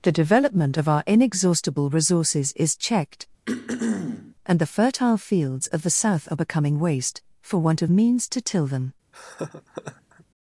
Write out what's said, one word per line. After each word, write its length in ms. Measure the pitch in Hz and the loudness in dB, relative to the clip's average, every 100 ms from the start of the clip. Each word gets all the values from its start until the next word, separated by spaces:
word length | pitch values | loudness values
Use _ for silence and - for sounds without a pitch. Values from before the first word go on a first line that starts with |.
The 200 | 180 160 | 0 0
development 540 | 156 226 277 190 143 147 | 4 4 4 0 2 2
of 100 | 151 | 4
our 160 | 151 | 0
inexhaustible 840 | 165 214 254 185 185 170 - 143 143 | 4 4 4 2 2 2 -2 -2 0
resources 600 | 160 151 175 156 151 139 | 0 2 2 2 0 -2
is 220 | - 160 | -2 -2
checked, 520 | - - 220 143 - - _ - 240 - 247 226 196 170 - - _ - | -2 -2 -2 -4 -12 -20 _ -8 -8 -6 -4 -4 -4 -6 -10 -14 _ -2
and 140 | 170 | 0
the 80 | 160 | 0
fertile 500 | - 240 - 247 214 | 0 0 2 0 0
fields 480 | - 190 139 131 - | 0 -2 0 -4 -6
of 160 | 160 | -4
the 80 | 170 | -2
South 380 | - 214 170 - | 0 0 -2 -2
are 60 | 151 | -6
becoming 420 | 160 156 147 147 | -2 0 0 0
waste 460 | 170 135 - - _ _ | 0 -2 -4 -10 _ _
for 160 | - 185 | -4 0
want 240 | 160 160 | 2 0
of 100 | 165 | 2
means 380 | 185 233 247 - | 4 4 2 -2
to 140 | 254 | -6
till 260 | - 190 139 | -4 -2 -2
them. 260 | 135 131 - _ - - - 165 151 _ - - - _ _ _ _ | -4 -6 -10 _ -20 -20 -12 -12 -12 _ -16 -16 -20 _ _ _ _